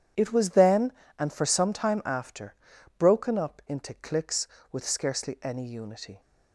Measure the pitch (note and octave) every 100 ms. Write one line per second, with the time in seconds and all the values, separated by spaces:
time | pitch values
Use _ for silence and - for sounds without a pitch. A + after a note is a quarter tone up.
0 | _ - G#3+ A#3 G3 G3 F#3 G3+ B3 -
1 | - - D3 - D3 - F#3+ G#3 G#3+ G#3+
2 | - C3 - - G2+ _ _ - - _
3 | E3+ A3 - A3 D#3 - - C#3+ - -
4 | - D#3 D#3+ - - - _ C3 - -
5 | C#3 C3 - C3 C3+ B2 B2 A#2 A2 -
6 | - G2 _ _ _